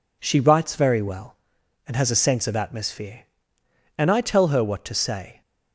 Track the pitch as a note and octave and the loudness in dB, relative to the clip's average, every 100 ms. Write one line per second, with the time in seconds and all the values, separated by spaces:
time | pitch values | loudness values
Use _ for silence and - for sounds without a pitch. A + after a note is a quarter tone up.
0 | _ _ - D3 C3 D#3 E3 - C#3 A#2 | _ _ 0 2 6 4 2 0 2 2
1 | G2+ F#2 - _ _ _ _ _ - B2 | -2 -8 -14 _ _ _ _ _ -6 -2
2 | B2+ A#2 - B2 A#2 G#2+ G#2 A#2 G#2 - | 0 2 2 0 -2 -4 -4 -6 -8 -10
3 | G2+ A2 _ _ _ _ _ _ _ - | -14 -14 _ _ _ _ _ _ _ -2
4 | D#3 A3 A#3 G3+ F3+ C#3 G#2+ G2+ - A2 | 2 2 2 2 4 2 0 -4 -6 -6
5 | - G2+ - - _ _ _ | -4 -6 -10 -20 _ _ _